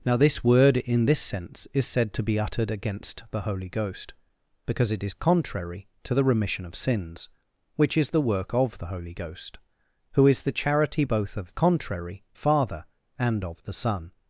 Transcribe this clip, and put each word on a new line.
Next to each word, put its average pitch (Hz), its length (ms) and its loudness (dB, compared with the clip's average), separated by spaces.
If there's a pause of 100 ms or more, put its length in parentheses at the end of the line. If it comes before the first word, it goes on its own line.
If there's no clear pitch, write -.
Now 123 140 2
this 147 260 4
word, 123 340 6
in 120 280 0
this 151 140 2
sense, - 540 -2
is 131 120 2
said 117 280 2
to 113 100 -2
be 107 160 0
uttered 107 320 -2
against 101 580 -4
the 107 120 -6
Holy 95 280 -6
Ghost, 104 440 -6 (520)
because 117 260 0
it 101 120 -4
is 101 100 -4
contrary 98 760 -2 (160)
to - 120 -2
the 135 80 4
remission 110 420 2
of 85 100 -12
sins, 90 540 -2 (460)
which 151 200 2
is 156 140 2
the 156 120 2
work 101 320 -2
of 123 260 0
the 82 80 -10
Holy 87 260 -8
Ghost, - 460 -10 (540)
Who 139 120 6
is 139 160 6
the 143 100 -2
charity 147 520 0
both 110 360 -2
of 95 140 -10
contrary 95 760 -2 (100)
Father 139 520 0 (340)
and 113 240 0
of 85 200 -10
the 101 100 -6
Son. 92 400 -2 (160)